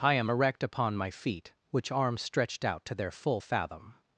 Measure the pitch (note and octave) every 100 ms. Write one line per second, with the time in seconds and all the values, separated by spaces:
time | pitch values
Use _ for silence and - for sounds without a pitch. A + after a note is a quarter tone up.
0 | C#3 C#3 A2 A#2+ C3+ - C#3 - A#2 G#2
1 | F#2+ - C#3 F2 - _ _ C3+ - C3
2 | B2+ A#2 - - A#2+ - A#2 E2 - G2+
3 | F#2 - D#3 A2 - A2+ E2+ D#2+ F#2+ -
4 | _